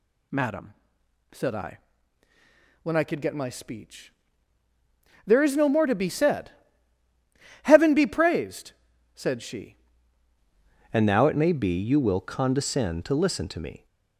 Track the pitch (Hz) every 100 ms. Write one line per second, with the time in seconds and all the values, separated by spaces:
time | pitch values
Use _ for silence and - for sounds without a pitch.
0 | _ _ _ 139 123 98 - - _ _
1 | _ _ _ - 139 104 85 - _ _
2 | _ _ _ _ _ _ _ _ 170 160
3 | 147 160 147 147 127 - - 110 - -
4 | - _ _ _ _ _ _ _ _ _
5 | _ _ - 247 302 277 294 302 302 196
6 | 185 - 285 104 - _ _ _ _ _
7 | _ _ _ _ - - - 302 320 285
8 | 277 - 339 254 98 - - _ _ _
9 | _ - 165 123 - 110 98 _ _ _
10 | _ _ _ _ _ _ _ _ _ 117
11 | 107 101 143 - 165 156 101 87 107 147
12 | 117 92 - - 131 131 - 143 101 82
13 | - 139 185 - 92 - 73 - _ _
14 | _